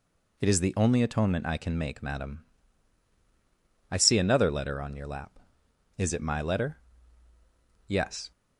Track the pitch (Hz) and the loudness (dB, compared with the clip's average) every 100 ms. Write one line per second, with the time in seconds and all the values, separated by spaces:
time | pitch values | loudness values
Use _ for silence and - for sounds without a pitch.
0 | _ _ _ _ 101 92 92 107 113 123 | _ _ _ _ 2 2 2 2 4 4
1 | 117 - 104 87 - 80 - 82 76 - | 2 2 2 0 -2 -4 -2 -2 -4 -6
2 | 71 69 69 73 _ _ _ _ _ _ | -8 -6 -8 -10 _ _ _ _ _ _
3 | _ _ _ _ _ _ _ _ _ 92 | _ _ _ _ _ _ _ _ _ 2
4 | - 113 92 135 92 71 69 69 71 69 | 4 4 4 4 4 2 -4 -6 -8 -10
5 | 71 69 73 - _ _ _ _ _ - | -10 -10 -12 -20 _ _ _ _ _ -4
6 | 90 82 78 76 76 98 131 - _ - | -4 -2 -2 -2 -2 -2 -4 -6 _ -20
7 | - _ _ _ _ _ _ _ _ 98 | -20 _ _ _ _ _ _ _ _ -2
8 | - - - _ _ | -2 -6 -14 _ _